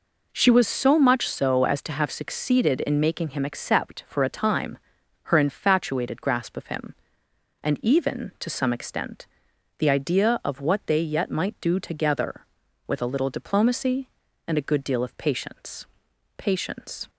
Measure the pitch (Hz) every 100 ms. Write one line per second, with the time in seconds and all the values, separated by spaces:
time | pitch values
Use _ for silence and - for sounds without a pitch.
0 | _ _ _ - - 240 233 - 262 311
1 | 262 254 - - 135 131 131 143 - 143
2 | 147 - 147 - - 254 170 135 - 147
3 | 156 - 156 139 139 - - 202 - -
4 | - - 131 - 220 151 - - _ _
5 | _ _ - 165 143 - 202 190 - 131
6 | 123 117 - 120 - - - - - -
7 | _ _ _ _ _ _ 156 147 214 311
8 | 139 - - _ - - 123 120 - -
9 | 69 - - _ _ _ _ _ 151 139
10 | 139 185 214 240 - 139 139 208 - 156
11 | 165 151 - 156 190 - 170 185 - 160
12 | 151 143 113 - _ _ _ _ - -
13 | 123 135 135 - - 202 226 247 254 254
14 | 262 _ _ _ - 151 - 147 139 123
15 | 123 - 156 127 - - - - - _
16 | _ _ _ - - 190 - - - -
17 | -